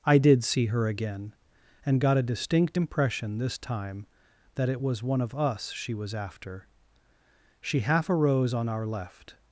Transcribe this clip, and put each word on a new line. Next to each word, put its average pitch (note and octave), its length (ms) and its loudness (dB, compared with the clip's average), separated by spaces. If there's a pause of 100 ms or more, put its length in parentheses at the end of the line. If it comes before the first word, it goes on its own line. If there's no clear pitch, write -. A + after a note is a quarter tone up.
I D3 140 6
did C3+ 260 8
see A#2+ 240 0
her A2+ 200 0
again, G#2 460 -6 (520)
and C3+ 160 2
got C3+ 160 4
a C3 60 2
distinct E3 560 0
impression B2 600 -2
this B2 200 -4
time G2+ 480 -8 (480)
that C3 140 0
it B2+ 120 -4
was B2+ 220 -2
one C3 200 0
of A#2 120 -4
us C3+ 380 -4
she - 220 -8
was G#2 200 -6
after. F#2+ 540 -10 (920)
She - 200 -2
half D#3 300 0
arose C#3 440 2
on A#2 160 -2
our A2 160 -4
left G#2 520 -10 (140)